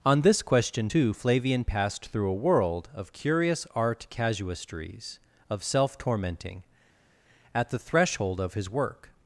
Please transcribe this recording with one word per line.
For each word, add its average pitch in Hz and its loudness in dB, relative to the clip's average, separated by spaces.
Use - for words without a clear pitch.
On 143 4
this 202 6
question 113 2
too 107 2
Flavian 127 0
passed 101 -2
through 104 0
a 95 -2
world 98 2
of 98 -10
curious 165 -2
art 117 -2
casuistries, 95 -6
of 101 -6
self 135 0
tormenting, 95 -4
at 117 0
the 123 -4
threshold 107 0
of 92 -4
his 98 -4
work. 123 -6